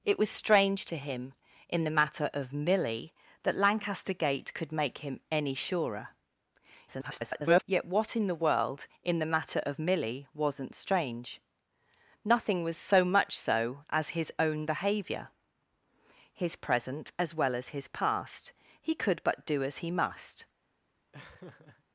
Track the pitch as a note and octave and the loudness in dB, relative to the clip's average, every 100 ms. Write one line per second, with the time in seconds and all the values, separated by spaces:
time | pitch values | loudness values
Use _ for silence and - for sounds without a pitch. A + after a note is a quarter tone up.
0 | - - G#3+ - - G#3 G3 G3 - D#3 | 0 2 2 2 6 6 6 0 -2 -4
1 | C#3 B2 B2+ - _ - - E3+ D#3+ D#3 | -6 -6 -8 -14 _ -20 -4 0 2 2
2 | D3+ - D3 C#3+ B2+ C#3+ D3+ F#3+ C3 A2+ | 2 0 -2 -2 -4 -2 2 2 2 -4
3 | D3+ _ - - F#3+ D#3+ G3+ G#3+ G#3 G3+ | -8 _ -20 -6 -4 2 2 2 -2 -4
4 | - F3+ D3 C#3 - - D3+ D#3 D3 - | -4 0 0 0 -4 -8 -4 -2 -2 -4
5 | D3 B2 _ D#3 C#3+ C3+ - F3+ C#3 G#2 | -8 -8 _ -2 -2 -4 -2 -2 -2 -4
6 | - _ _ _ _ _ _ - - C3+ | -10 _ _ _ _ _ _ -20 -12 -10
7 | - - A#2+ - D3 F3 - F#3 - F#3+ | -8 -6 -6 -4 4 4 4 -2 2 0
8 | A3 A#3 G3+ E3 D#3+ A#2 A2+ C#3 - _ | 0 0 0 2 2 2 0 -4 -12 _
9 | F3 E3+ D#3+ D#3+ D3+ D#3+ - C#3+ D#3 F#3 | -2 0 0 -2 0 -2 -2 -2 0 0
10 | A2+ C3 C#3 D3 D3+ C#3 C3+ - - F#3+ | 0 -6 -10 -2 -2 0 -8 -6 0 0
11 | C#3 A#2 B2 - _ _ _ _ _ _ | 0 -6 -10 -14 _ _ _ _ _ _
12 | _ _ G#3 A3+ - F3+ E3 E3 - F#3+ | _ _ 2 2 4 0 0 0 6 6
13 | F3+ G3 - - - A2+ A#2 C#3 - D#3 | 8 4 2 -2 2 2 2 -4 -2 -2
14 | D#3 E3+ D#3 - D#3+ D3+ D#3 D3+ G3+ G#3 | 0 -2 -4 0 0 0 -4 -2 0 -2
15 | - - - _ _ _ _ _ _ _ | -4 -8 -8 _ _ _ _ _ _ _
16 | _ - _ - E3+ - - B2 C3 C#3+ | _ -20 _ -4 -2 -2 2 2 2 -6
17 | - - E3+ D#3 C3+ B2 - C#3+ - - | -6 -2 -2 2 2 0 -4 -6 -6 -2
18 | F3 G#2+ - - - _ _ - - D#4+ | 0 0 -2 -10 -12 _ _ -10 -4 0
19 | - E3+ - - - D3 C3+ - E3 F3 | 0 2 0 -2 -2 0 0 -4 -2 0
20 | A2+ - - - - _ _ _ _ _ | 0 -2 -10 -10 -12 _ _ _ _ _
21 | _ C#3 - - F3+ - D3 - _ | _ -20 -18 -18 -18 -18 -20 -20 _